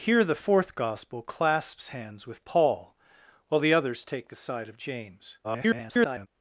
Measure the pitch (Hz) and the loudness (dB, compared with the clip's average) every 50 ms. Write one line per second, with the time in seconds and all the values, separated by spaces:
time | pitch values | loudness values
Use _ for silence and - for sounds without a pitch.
0 | - 220 233 233 214 170 151 - - - 202 190 180 - _ - 123 113 107 - | 2 4 4 4 4 4 0 -2 2 4 4 4 4 2 _ -4 -4 -4 -4 -6
1 | - _ - 120 113 - - - 165 156 156 160 151 - - - - - - 127 | -10 _ -12 -10 -10 -12 -4 0 2 2 2 2 -2 -6 -8 -8 -10 -10 -8 -10
2 | 110 107 107 104 - 127 107 - _ - - 175 160 139 107 87 92 _ _ _ | -12 -12 -14 -16 -14 -14 -14 -14 _ 2 4 6 6 6 4 0 -6 _ _ _
3 | _ _ _ _ _ - _ _ _ _ 147 156 147 156 160 165 139 127 120 - | _ _ _ _ _ -20 _ _ _ _ 0 2 4 6 4 4 4 0 -4 -6
4 | - - 143 127 - - 123 - - - 127 117 110 107 107 - - 143 131 120 | -8 -8 -8 -10 -10 -10 -12 -10 -8 -6 -6 -8 -8 -10 -14 -12 -10 -8 -8 -8
5 | 110 98 90 - - - - _ _ 110 113 117 - 220 226 120 - 110 - 247 | -10 -14 -18 -18 -18 -18 -18 _ _ -6 -6 0 0 0 0 0 -6 -2 0 0
6 | 233 143 131 202 196 _ _ _ | 2 2 0 -8 -10 _ _ _